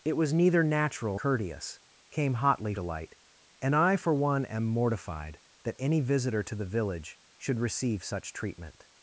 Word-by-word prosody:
"It 155 +1 0
was 155 -2 +2
neither 175 0 +6
natural 150 -10 0
courteous," 100 - -2 0.3
came 145 -4 0
hotly 115 -4 +2
Delight, 80 -5 -7 0.5
"and 135 +2 +2
I 180 +6 +6
for 165 -3 +1
one 140 -2 +2
am 110 -2 -3
mortified 105 -10 -2 0.2
that - - -5
any 150 +4 +2
visitor 130 -5 +1
to 110 - -7
the 105 -2 -5
village 95 -6 -3 0.2
should 130 -4 -2
receive 115 -3 -1
such - - -6
treatment." 85 -2 -9
120 Hz, 160 wpm, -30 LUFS, 105-145 Hz, 0.5 s, neither